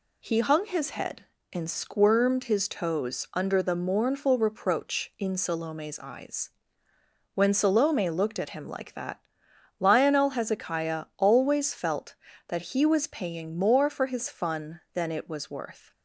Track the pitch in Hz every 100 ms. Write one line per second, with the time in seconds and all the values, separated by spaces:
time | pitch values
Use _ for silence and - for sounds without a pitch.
0 | _ _ - 226 226 311 427 359 277 -
1 | - - - _ _ 180 165 - - -
2 | 208 226 247 254 - 202 - - 170 160
3 | 127 - - 180 190 190 180 175 180 196
4 | 247 277 277 254 214 214 196 156 - -
5 | - _ 190 185 - 165 165 156 151 147
6 | 139 - - - - _ _ _ _ _
7 | _ _ _ - 202 202 202 202 302 285
8 | 180 160 214 214 147 147 139 - - -
9 | 131 - _ _ _ _ _ _ 190 233
10 | 285 277 277 254 226 214 - 160 160 160
11 | - _ 196 240 262 294 277 - 165 151
12 | - - - - - 175 175 254 302 311
13 | - - 175 170 160 165 196 254 294 -
14 | 262 254 - - 165 156 151 165 _ 180
15 | 165 160 - 151 - 139 - - _ _